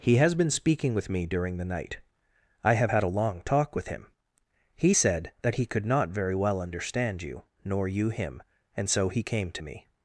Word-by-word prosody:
"He 120 - +6
has 155 +7 +6
been 170 -1 +2
speaking 140 -3 +1
with 95 -1 -3
me 90 -2 -2
during 90 0 -2
the 90 - -5
night. 90 -6 -6 0.6
I 110 - +6
have 120 0 +3
had 110 -2 +2
a - - +2
long 105 -1 -1
talk 145 +7 +1
with - - -4
him. - - -9 0.7
He 170 +5 +4
said 90 - +4
that 120 -1 0
he 125 - 0
could 110 -1 -3
not 130 - +2
very 95 0 -2
well 100 -1 0
understand 90 +3 -3
you, - - -10 0.2
nor 95 0 -1
you 105 +4 -1
him, 115 - -6 0.3
and 100 +1 -1
so 95 -2 +3
he 115 +5 -2
came 105 -5 -3
to - - -7
me." 75 - -14
105 Hz, 215 wpm, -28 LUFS, 90-120 Hz, 0.7 s, He